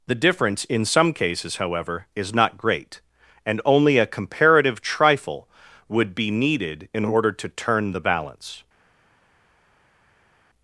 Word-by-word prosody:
The 125 - -1
difference 145 - +1
in 115 -3 -2
some 160 +9 +3
cases, 85 - -4
however, 85 +1 -5
is 100 0 -6
not 115 -1 +2
great; - - -4 0.4
and 110 +1 -2
only 140 -1 +5
a - - +2
comparative 135 +2 +3
trifle 150 +1 +1 0.4
would 110 -4 -2
be 110 -3 -2
needed 105 - -2
in 110 -1 -2
order 110 0 +1
to 95 - -11
turn 110 -4 -2
the 95 - -6
balance. 70 -7 -4
110 Hz, 130 wpm, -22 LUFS, 95-135 Hz, 0.4 s, only